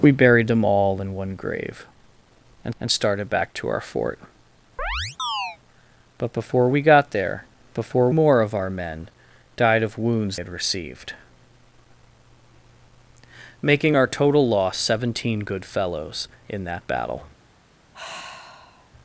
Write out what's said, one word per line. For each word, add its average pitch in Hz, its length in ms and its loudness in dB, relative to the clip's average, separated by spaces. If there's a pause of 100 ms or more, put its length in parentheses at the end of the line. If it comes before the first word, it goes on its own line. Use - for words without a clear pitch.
We 147 100 8
buried 123 360 6
them 113 180 2
all 98 340 2
in 98 140 -6
one 95 240 -6
grave, - 460 -8 (800)
and - 160 -6
and 120 100 -6
started 101 380 -2
back 90 260 -2
to - 140 -6
our 57 140 -4
fort; - 360 -4 (2000)
but 120 160 -6
before 123 360 0
we 143 120 0
got 147 300 4
there, 101 320 -4 (300)
before 123 360 2
more 151 300 4
of 107 140 0
our 95 160 -4
men 85 380 -8 (480)
died 113 260 4
of 107 160 -4
wounds 110 380 0
had 90 120 -8
received; 85 640 -8 (2500)
making 147 340 4
our 131 120 6
total 143 420 2
loss 98 300 2
seventeen 113 640 -2
good 95 260 -6
fellows 87 600 -6 (200)
in 101 160 -8
that 87 240 -8
battle. 60 380 -4 (1800)